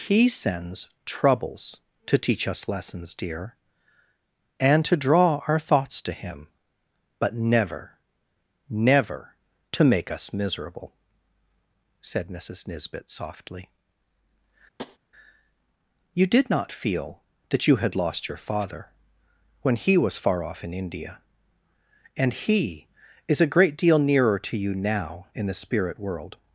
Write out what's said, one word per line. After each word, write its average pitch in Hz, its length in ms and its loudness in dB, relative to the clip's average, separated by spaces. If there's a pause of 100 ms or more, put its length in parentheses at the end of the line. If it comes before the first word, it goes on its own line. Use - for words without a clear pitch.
He 226 220 4
sends 87 600 -2 (160)
troubles - 760 0 (260)
to 139 100 2
teach - 300 0
us - 200 0
lessons, 90 460 -8
dear, 87 420 -8 (1040)
and 147 260 4
to 175 120 4
draw 151 500 4
our 156 120 2
thoughts 135 420 0
to - 100 -6
Him, 78 360 -10 (720)
but 104 160 0
never, 113 640 0 (680)
never 113 680 0 (380)
to - 100 4
make 107 260 4
us - 240 -4
miserable," 92 600 -6 (1080)
said 92 300 -6
Missus - 360 -8
Nisbet - 440 -8
softly. 90 580 -10 (2500)
"You 180 140 4
did 262 220 2
not 139 220 0
feel 85 520 -4 (260)
that - 160 0
you 139 120 6
had 98 180 -2
lost 87 320 -2
your 85 100 -10
father 98 520 -8 (720)
when 127 140 2
he 190 220 2
was 110 240 2
far 90 220 0
off 82 200 -10
in 87 100 -8
India, 82 480 -10 (960)
and 131 160 2
he 127 560 -2 (400)
is 156 140 4
a 151 120 2
great 165 220 4
deal 165 220 4
nearer 135 420 4
to - 180 -4
you 98 180 -2
now 95 580 -4
in 104 140 -4
the 95 80 -4
spirit 95 420 -2
world. 90 400 -8 (160)